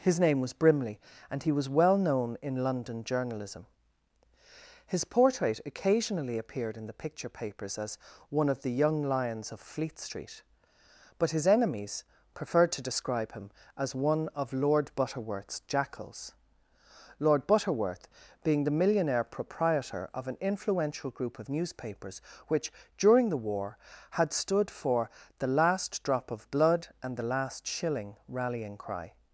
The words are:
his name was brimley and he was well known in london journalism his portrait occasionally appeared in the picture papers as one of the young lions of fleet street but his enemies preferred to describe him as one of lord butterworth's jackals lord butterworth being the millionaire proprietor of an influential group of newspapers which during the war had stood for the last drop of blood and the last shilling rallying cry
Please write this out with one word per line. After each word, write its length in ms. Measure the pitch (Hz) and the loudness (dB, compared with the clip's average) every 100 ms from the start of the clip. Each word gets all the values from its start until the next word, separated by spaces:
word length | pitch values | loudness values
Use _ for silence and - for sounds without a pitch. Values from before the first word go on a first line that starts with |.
his 180 | 185 170 | 2 4
name 220 | 170 139 | 4 4
was 120 | 127 | 0
brimley 460 | - 160 147 117 104 - - - | 6 6 6 0 -8 -16 -20 -8
and 140 | 139 | -4
he 80 | 160 | 0
was 160 | 143 135 | 0 2
well 300 | 139 180 196 | 4 6 4
known 400 | 180 135 120 117 | 4 2 0 -4
in 220 | 139 131 | -6 -2
london 400 | 131 127 120 113 | -2 -2 -6 -8
journalism 600 | 113 127 123 110 101 - - _ _ _ _ _ _ _ _ - - - _ | -2 -2 -2 -6 -8 -12 -18 _ _ _ _ _ _ _ _ -20 -20 -20 _
his 160 | 180 | -6
portrait 560 | - 233 262 254 135 110 - | 0 4 4 4 0 0 -8
occasionally 720 | - 196 220 220 185 131 113 | -2 2 2 0 -4 -2 -4
appeared 400 | - 139 113 110 | -6 -6 -6 -6
in 100 | 107 | -12
the 140 | - | -10
picture 260 | - - - | -10 -10 -14
papers 500 | - 110 - 98 - | -8 -10 -8 -10 -6
as 200 | 107 - - - - | -8 -10 -18 -20 -4
one 180 | 143 147 | 0 2
of 140 | 135 | 0
the 100 | 131 | -2
young 320 | 123 147 156 | 2 2 2
lions 480 | 143 131 123 113 107 | 0 0 -2 -4 -10
of 80 | 110 | -14
fleet 400 | - - 160 - | -12 -6 -6 -8
street 420 | - 92 - - _ _ _ _ _ - - _ | -12 -12 -12 -18 _ _ _ _ _ -20 -20 _
but 140 | 160 | 0
his 140 | 160 156 | 2 4
enemies 600 | 220 220 110 104 - - _ _ | 4 2 -2 -8 -12 -14 _ _
preferred 380 | - 143 170 170 | -12 2 4 4
to 160 | - 127 | 2 -6
describe 460 | - - 120 110 | -4 -2 -2 -4
him 180 | 107 101 - - - | -8 -14 -18 -20 -6
as 180 | 135 | -4
one 360 | 131 143 156 156 | 0 2 2 0
of 240 | 143 127 | -4 -4
lord 360 | 135 143 151 143 - | 0 2 2 0 -2
butterworth's 640 | 131 131 110 98 - - _ | -2 -2 -6 -8 -8 -14 _
jackals 680 | 139 135 - - - - _ _ _ _ _ _ - - - | -2 -2 -8 -14 -14 -18 _ _ _ _ _ _ -20 -20 0
lord 260 | 151 147 - | 4 4 4
butterworth 640 | 208 - 131 98 92 - - - - | 2 4 0 -2 -4 -14 -20 -20 -4
being 220 | 165 147 | 0 2
the 160 | 147 151 | 2 2
millionaire 460 | 190 208 156 120 113 | 2 2 2 0 -2
proprietor 840 | - 147 - 165 156 123 95 92 | -8 -10 -2 0 0 -2 -8 -8
of 160 | - 127 | -8 -8
an 80 | 131 | -4
influential 720 | 190 202 - 185 151 - 135 | -4 -2 0 0 -2 -4 -10
group 280 | - 123 - | -4 -6 -6
of 100 | 110 | -6
newspapers 720 | 147 170 - 113 98 98 - - - - | -4 -4 -6 -12 -10 -12 -14 -20 -20 -2
which 240 | 151 - - - - | -2 -2 -14 -20 2
during 300 | 196 247 233 | 6 8 6
the 160 | 143 | 0
war 340 | 107 101 98 - - - - | -2 -4 -4 -10 -20 -20 -8
had 200 | - 156 | 0 0
stood 400 | - - 196 202 | 0 0 0 0
for 380 | - 143 123 110 - - _ | -2 0 0 0 -8 -20 _
the 80 | 131 | 0
last 560 | 139 170 190 - - | 4 4 2 -4 -6
drop 280 | - 131 - | -2 -2 -2
of 180 | 113 - | -10 -4
blood 360 | 139 160 170 - _ | 4 4 4 -2 _
and 140 | 127 120 | -8 -4
the 120 | 117 | -2
last 380 | 131 131 - - | -2 -2 -8 -10
shilling 480 | - 170 135 101 107 - | -4 -2 -2 -6 -16 -10
rallying 480 | 123 123 120 107 104 | -4 -4 -4 -6 -10
cry 380 | - 92 85 _ _ | -8 -8 -8 _ _